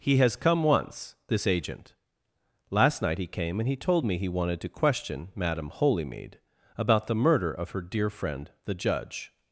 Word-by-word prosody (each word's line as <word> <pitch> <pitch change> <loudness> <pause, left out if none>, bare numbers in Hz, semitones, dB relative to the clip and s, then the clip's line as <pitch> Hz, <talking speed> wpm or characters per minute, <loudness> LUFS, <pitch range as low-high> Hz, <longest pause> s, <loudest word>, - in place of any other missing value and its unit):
He 140 -1 +4
has 125 -4 +5
come 165 0 +3
once, 150 -2 +1
this 105 -1 +1
agent 90 -6 -2 0.8
last - - +4
night 80 +4 0
he 90 - -3
came 85 +3 -4
and 115 +3 0
he 135 - 0
told 175 +5 +1
me 95 -6 -1
he 95 -1 -3
wanted 85 -1 -2
to - - -6
question 70 +6 -1
Madame 80 -5 -3
Holymead 80 - -1 0.4
about 110 -1 +3
the 115 - 0
murder 120 - +3
of 85 +2 -7
her 95 - -4
dear 105 +4 -2
friend 75 -9 -6
the - - -4
judge. - - -3
95 Hz, 185 wpm, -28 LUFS, 85-125 Hz, 0.8 s, has